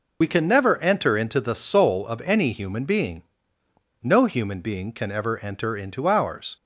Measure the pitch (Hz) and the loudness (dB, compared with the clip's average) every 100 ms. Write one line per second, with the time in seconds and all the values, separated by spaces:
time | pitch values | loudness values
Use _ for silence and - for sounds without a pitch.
0 | _ _ 165 175 160 262 254 - 165 202 | _ _ 2 2 4 4 4 2 0 2
1 | 139 107 113 139 113 110 - 202 165 92 | 2 2 0 -2 -2 -4 2 4 4 2
2 | 107 113 175 214 143 104 98 107 139 208 | -4 -8 0 0 0 -2 -6 -6 -2 -2
3 | 120 82 _ _ _ _ _ _ _ _ | -2 -8 _ _ _ _ _ _ _ _
4 | 123 202 247 123 101 95 98 95 98 - | 2 4 4 0 -2 -4 -4 -4 -6 -6
5 | 104 104 110 113 104 98 113 107 98 110 | -4 -2 -4 -4 -6 -6 -4 -4 -8 -4
6 | 160 208 104 76 - - | 0 2 0 -6 -12 -14